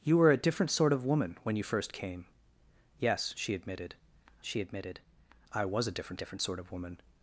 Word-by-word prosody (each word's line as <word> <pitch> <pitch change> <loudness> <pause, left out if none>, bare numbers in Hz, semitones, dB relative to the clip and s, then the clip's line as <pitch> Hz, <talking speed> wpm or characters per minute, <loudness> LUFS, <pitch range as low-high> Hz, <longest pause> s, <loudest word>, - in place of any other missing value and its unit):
You 160 +3 +6
were 165 -2 +10
a 140 - +6
different 160 +4 +2
sort 155 -3 +6
of 130 -3 -1
woman 135 - +1
when 110 - 0
you 105 - -1
first 105 -1 -2
came." 90 -2 -8 0.7
"Yes," - - +1
she - - -1
admitted 90 -2 -7 0.5
she - - -2
admitted, - - -8 0.5
"I 105 -1 0
was 110 +5 0
a - - -2
different 90 - -7
different - - -6
sort 90 -1 -1
of 90 0 -14
woman." 90 -1 -9
105 Hz, 200 wpm, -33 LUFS, 90-145 Hz, 0.7 s, were